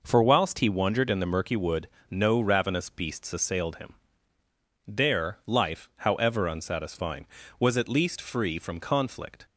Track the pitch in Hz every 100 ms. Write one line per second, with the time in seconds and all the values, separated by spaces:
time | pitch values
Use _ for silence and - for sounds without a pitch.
0 | - 120 117 151 190 - 113 92 95 113
1 | 127 98 87 90 - 113 87 80 - _
2 | _ 95 107 117 104 98 95 90 - -
3 | 80 - - - - 92 82 - - -
4 | _ _ _ _ _ _ _ _ - 107
5 | 147 104 82 - - 120 85 82 - _
6 | 107 98 117 117 87 80 - 85 85 -
7 | 85 71 - - - - 123 123 113 131
8 | 170 - - 123 98 82 - 87 - 143
9 | 131 - - - -